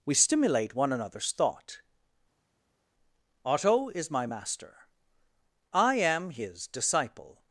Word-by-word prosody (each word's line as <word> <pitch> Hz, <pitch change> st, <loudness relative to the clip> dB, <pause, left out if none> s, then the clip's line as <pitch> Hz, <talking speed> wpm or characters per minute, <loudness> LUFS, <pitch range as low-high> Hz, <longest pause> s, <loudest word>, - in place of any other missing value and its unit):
We 145 Hz, -, -1 dB
stimulate 240 Hz, -, +4 dB
one 135 Hz, +2 st, 0 dB
another's 125 Hz, -3 st, -3 dB
thought. 425 Hz, -1 st, -3 dB, 1.6 s
Otto 235 Hz, +7 st, +2 dB
is 165 Hz, -6 st, -7 dB
my 125 Hz, -3 st, -2 dB
master. 115 Hz, -5 st, -8 dB, 0.8 s
I 260 Hz, +2 st, +5 dB
am 175 Hz, -4 st, +1 dB
his 95 Hz, -, -9 dB
disciple! -, -, -2 dB
160 Hz, 105 wpm, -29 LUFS, -, 1.6 s, I